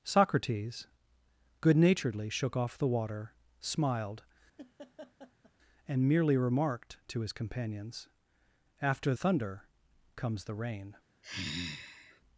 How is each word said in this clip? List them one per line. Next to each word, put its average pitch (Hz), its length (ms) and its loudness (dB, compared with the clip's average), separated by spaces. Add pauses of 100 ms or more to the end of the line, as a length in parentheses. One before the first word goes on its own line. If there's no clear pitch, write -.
Socrates 120 840 2 (720)
good 160 160 8
naturedly 135 500 4
shook 127 300 -4
off 120 200 -2
the 147 100 0
water, 110 480 -2 (240)
smiled, 113 640 -2 (1600)
and 131 200 2
merely 151 300 4
remarked 127 720 0
to 117 140 -4
his 107 120 -4
companions, 110 760 -8 (680)
"After 139 360 0
thunder 120 540 0 (480)
comes 113 300 -4
the 110 100 -8
rain." 104 400 -8 (1400)